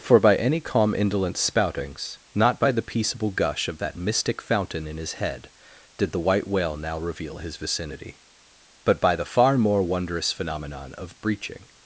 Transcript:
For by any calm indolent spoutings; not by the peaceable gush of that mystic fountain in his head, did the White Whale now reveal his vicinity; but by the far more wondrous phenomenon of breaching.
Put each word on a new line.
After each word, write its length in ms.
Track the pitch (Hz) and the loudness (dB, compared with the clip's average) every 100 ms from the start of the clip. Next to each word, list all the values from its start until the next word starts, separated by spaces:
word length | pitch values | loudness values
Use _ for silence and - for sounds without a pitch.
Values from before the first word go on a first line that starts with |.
For 180 | - 120 | 8 8
by 160 | 104 | 8
any 240 | 98 117 160 | 4 2 -2
calm 360 | - 120 107 | 0 2 4
indolent 420 | - 104 101 92 85 | 2 0 2 0 -2
spoutings; 800 | - 113 95 78 71 73 - - _ | -2 0 0 -2 -8 -10 -12 -14 _
not 260 | 104 113 - | 2 2 4
by 120 | 139 | 2
the 100 | 117 | 2
peaceable 500 | - 117 107 104 107 | -2 -2 -2 -2 -2
gush 360 | 95 82 76 - | 0 -2 0 -6
of 100 | 82 | -4
that 180 | 80 | -6
mystic 460 | 87 90 - - - | -4 -2 0 -2 -4
fountain 460 | - 110 90 82 78 | -2 -2 -2 -6 -6
in 100 | 80 | -8
his 160 | 80 | -8
head, 360 | - 92 62 - _ - - - | -4 -4 -6 -14 _ -20 -20 -20
did 160 | - 98 | -4 0
the 80 | 92 | 2
White 280 | 85 98 - | 2 2 2
Whale 280 | 98 85 | 0 0
now 240 | 76 78 80 | -4 -6 -4
reveal 380 | 82 82 78 - | -6 -6 -8 -8
his 180 | 80 | -10
vicinity; 640 | - 78 - 80 67 - - _ _ _ _ _ _ | -8 -6 -6 -6 -10 -14 -16 _ _ _ _ _ _
but 160 | - 92 | 0 4
by 160 | 92 | 4
the 100 | 87 | 2
far 320 | - - 127 135 | 0 4 4 4
more 260 | 107 101 | 4 2
wondrous 480 | 90 90 87 85 - | 2 0 -2 -2 -4
phenomenon 600 | - 85 78 73 71 67 | -4 -6 -6 -8 -10 -12
of 240 | - 87 - | -12 -14 -6
breaching. 460 | 110 104 - - - _ | -4 -4 -6 -14 -18 _